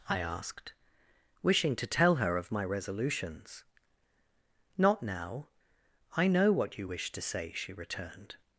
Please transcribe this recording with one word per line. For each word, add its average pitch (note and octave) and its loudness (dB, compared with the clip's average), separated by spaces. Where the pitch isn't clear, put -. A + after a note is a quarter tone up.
I F#2+ 0
asked, - -6
wishing F3 2
to A2+ -4
tell E3+ 6
her F#2+ 2
of F2+ -2
my G#2 0
resolutions. G2 -4
"Not G3 4
now; F#2+ -6
I E3+ 4
know F#3+ 6
what B2 0
you G2 -4
wish F2 -6
to F2+ -8
say," E2+ -4
she - -8
returned. F2+ -10